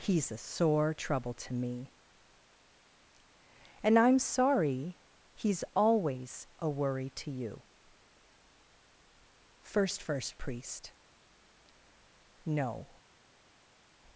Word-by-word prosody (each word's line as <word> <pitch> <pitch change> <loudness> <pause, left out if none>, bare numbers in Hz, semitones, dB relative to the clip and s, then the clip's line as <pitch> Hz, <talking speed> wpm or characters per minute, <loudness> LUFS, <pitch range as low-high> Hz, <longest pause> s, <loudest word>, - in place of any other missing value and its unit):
He's 170 - +1
a 110 - -7
sore 155 +4 +2
trouble 125 -6 -3
to 125 - -9
me. 125 +1 -5 1.9
And 220 +2 +8
I'm 250 +3 +8
sorry 180 - +2 0.4
he's 200 -5 -1
always 155 - +2
a 160 - -3
worry 135 -2 -2
to - - -6
you. 125 -6 -7 2.0
First 195 -3 0
First 140 -5 -4
Priest. 130 -1 -8 1.5
No. 150 -5 -3
150 Hz, 80 wpm, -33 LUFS, 130-185 Hz, 2.0 s, And